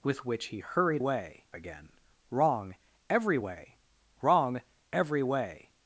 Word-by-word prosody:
With 140 -1 -2
which, 115 -2 -3
he 105 - -9
hurried 165 - +1
way 135 -1 -3
again. - - -15 0.3
"Wrong 120 -9 +2 0.3
every 215 - +3
way. 95 -8 -8 0.4
Wrong 125 -1 +4 0.3
every 150 -4 +1
way!" 135 +1 -3
135 Hz, 125 wpm, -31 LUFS, 120-150 Hz, 0.4 s, Wrong